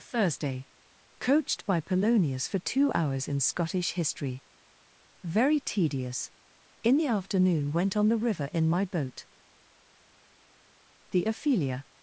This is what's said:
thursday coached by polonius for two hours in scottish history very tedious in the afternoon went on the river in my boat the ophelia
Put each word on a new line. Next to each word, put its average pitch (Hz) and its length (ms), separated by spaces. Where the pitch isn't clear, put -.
thursday 151 640
coached - 460
by 180 140
polonius 185 680
for 190 120
two 277 340
hours 139 340
in 139 120
scottish - 540
history 139 500
very 240 360
tedious 135 720
in 247 140
the 311 120
afternoon 185 680
went 185 240
on 208 120
the 226 80
river 208 360
in 160 160
my 180 160
boat 143 420
the 180 140
ophelia 170 640